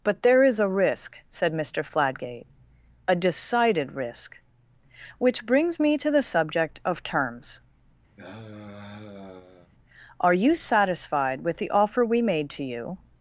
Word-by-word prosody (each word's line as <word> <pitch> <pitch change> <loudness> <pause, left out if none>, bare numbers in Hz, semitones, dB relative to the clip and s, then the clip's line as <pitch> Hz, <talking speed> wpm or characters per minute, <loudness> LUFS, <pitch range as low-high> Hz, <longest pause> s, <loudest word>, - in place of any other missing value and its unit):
'But 205 -2 -3
there 255 +2 +6
is 260 -5 +4
a 205 - +2
risk,' 190 -1 0
said 170 -3 -1
Mister 155 -2 -3
Fladgate, 135 -5 -4 0.6
'a 185 - +3
decided 185 - +3
risk, 120 -3 -7 0.8
which 250 -2 0
brings 305 +8 +1
me 300 0 +2
to 300 +2 0
the 295 -2 +3
subject 165 -5 0
of 180 -3 -5
terms. 120 -3 -4 2.6
Are 180 0 +4
you 245 - +3
satisfied 175 - +1
with 170 -1 -4
the 205 - -7
offer 210 +4 +2
we 235 0 0
made 160 -11 -2
to 140 - -9
you? 125 +8 -10
185 Hz, 130 wpm, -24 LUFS, 150-240 Hz, 2.6 s, there